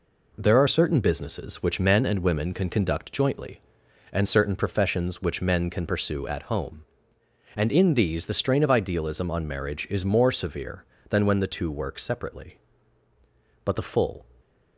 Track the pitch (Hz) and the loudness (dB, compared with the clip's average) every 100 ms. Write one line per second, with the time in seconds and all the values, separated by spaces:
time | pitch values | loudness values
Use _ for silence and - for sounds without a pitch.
0 | _ _ _ - 104 117 139 - 170 143 | _ _ _ -2 4 6 4 4 4 4
1 | 95 80 71 - - - 87 - 92 101 | 2 0 -4 -8 -8 -2 -2 2 4 4
2 | 123 101 87 80 80 90 92 107 85 73 | 2 0 0 0 -2 -2 -2 0 0 -2
3 | - - 139 - 71 - _ _ _ _ | -4 -2 -2 -2 -10 -14 _ _ _ _
4 | _ 95 101 107 101 95 98 - 95 92 | _ -2 2 4 2 -2 -2 0 0 0
5 | 90 - 87 - 92 87 87 - 82 87 | -2 -2 -2 0 0 0 0 -4 -4 -4
6 | - 73 65 76 - 110 - 78 - _ | -2 -4 -4 -8 -4 -4 -4 -12 -20 _
7 | _ _ _ _ _ - 110 147 190 120 | _ _ _ _ _ -2 2 4 4 4
8 | 90 82 - 104 - 135 147 127 95 85 | 2 0 -2 -2 0 0 2 2 2 -2
9 | 78 78 90 85 76 69 69 76 - 101 | -2 -4 -4 -2 -4 -6 -6 -8 -4 -2
10 | 95 110 127 - 87 71 64 - _ _ | 2 4 2 0 -6 -6 -10 -12 _ _
11 | - 104 101 101 95 - 85 73 67 - | -2 2 4 2 0 -2 -4 -4 -6 -6
12 | - 120 - - 78 - _ _ _ _ | -6 -6 -8 -10 -18 -20 _ _ _ _
13 | _ _ _ _ _ _ - 98 - 123 | _ _ _ _ _ _ -4 -4 -2 0
14 | 85 - - _ _ _ _ | 0 -4 -18 _ _ _ _